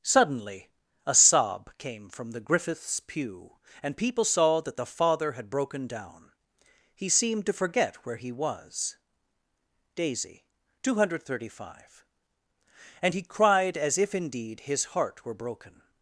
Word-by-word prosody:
Suddenly 110 - +2 0.3
a - - -1
sob - - +8
came 105 -6 -12
from 115 +5 -12
the 120 - -9
Griffiths' 165 +5 -2
pew, 120 - -10 0.2
and 145 0 -6
people 230 +3 0
saw 160 -6 +4
that - - -10
the 125 - -5
father 160 +1 0
had 125 -4 -13
broken 140 0 -4
down; 110 -7 -14 0.6
he 190 - -7
seemed 220 +3 +3
to 205 - -2
forget 185 -3 -1
where 120 -2 -7
he 125 +2 -11
was. 150 +5 -5 1.0
Daisy - - -5 0.4
two 260 -1 0
hundred 200 -6 0
thirty 120 -5 -9
five - - -26 1.0
and 180 0 +2
he 190 +1 -5
cried 190 -2 +3
as 150 +3 +1
if 200 +1 0
indeed 125 - -6
his 140 -1 -3
heart - - -3
were 115 - -7
broken. 115 0 -12
150 Hz, 145 wpm, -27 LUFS, 120-185 Hz, 1.0 s, sob